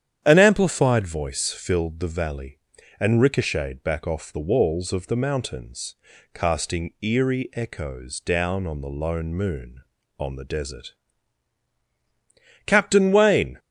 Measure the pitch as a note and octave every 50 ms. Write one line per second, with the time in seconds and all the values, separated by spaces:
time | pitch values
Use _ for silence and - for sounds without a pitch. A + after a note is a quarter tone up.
0 | _ _ _ _ _ D3+ D3+ F3+ G3 G#3+ G3+ - G3 E3 - - D3 C3 B2 A2+
1 | G2 E2+ D#2+ D#2 D2 C2+ C#2 - - - - - - - F#2 E2+ E2 E2 D#2+ D#2+
2 | F2+ E2+ D#2+ F2 E2 D#2 D2 C#2 C2+ C2+ - _ _ _ _ - _ _ _ _
3 | G2+ G#2+ A#2 A#2 A#2+ C#3+ - - - - - D#2+ C#2+ C2+ C2 C2 _ E2 D#2 D2
4 | - F2 D#2 D2+ - - _ D#2+ D2+ E2 A2+ C3 G#2 D#2+ D#2+ F2 F2+ - - F#2
5 | F2+ - A#2 A#2+ B2+ C#3+ C#3+ C3 - - - B1+ A#1 A1+ A#1+ - - - - _
6 | _ _ - - _ _ _ - - E2+ D#2+ D#2 - - F#2 E2+ E2+ E2+ _ _
7 | - G#2+ A2+ B2+ C3 C3 C3 B2+ B2+ - - A#2+ A#2 - - - D#2 C#2 C2 B1+
8 | B1+ B1+ - - _ - F2 E2+ F2 F2 F#2+ G2 F#2+ E2 D2+ D2 C#2 C#2 C#2 D2
9 | D#2 E2 E2+ E2 D#2+ D#2+ E2 F2+ G2+ G2 D#2+ C2 B1 A#1+ B1 C2 _ _ _ _
10 | _ _ _ - C#2+ C2+ C2+ C2 C2 C2+ D2+ D2+ C#2+ C#2 C2+ A#1 - - _ _
11 | _ _ _ _ _ _ _ _ _ _ _ _ _ _ _ _ _ _ _ _
12 | _ _ _ _ _ _ _ _ _ _ _ _ _ - G3 G#3 G3 - G3 G3+
13 | F#3+ F#3+ F#3+ G#3+ G#3+ G#3+ F#3 B2+ D#2+ C2 B1+ - _ _